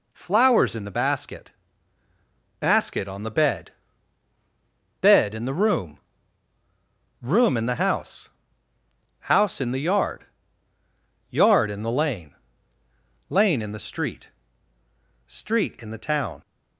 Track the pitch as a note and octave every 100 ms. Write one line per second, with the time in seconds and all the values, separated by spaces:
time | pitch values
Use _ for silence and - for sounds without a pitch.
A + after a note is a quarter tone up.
0 | _ - - G#3 C4 A3+ A#2+ A2+ G2+ G#2
1 | C3+ C#3+ - E2+ - _ _ _ _ _
2 | _ _ _ _ _ _ D#3 G#3+ - -
3 | F#2+ G2 A2 A2+ D3+ F#2 - _ _ _
4 | _ _ _ _ _ _ _ _ _ _
5 | G3 F#3+ G#2+ A2 A#2+ D3 G#3+ D#3 E2+ D2+
6 | _ _ _ _ _ _ _ _ _ _
7 | _ _ A#2+ F#3+ A#3 B2 A#2 B2 F#3+ A2+
8 | - - - _ _ _ _ _ _ _
9 | _ _ - E3+ G#3 - A#2+ C3 D3+ G3
10 | F#2+ B1+ - _ _ _ _ _ _ _
11 | _ _ _ B2 G#3+ F3+ G#2 G2+ A2+ B2
12 | D#3 G2 D#2 _ _ _ _ _ _ _
13 | _ _ _ D#3+ G#3+ C3+ G#2+ G#2 - -
14 | D3 E2 - _ _ _ _ _ _ _
15 | _ _ _ - - A3+ C3+ - A2 A2
16 | - D3+ G#2+ C#2+ _ _ _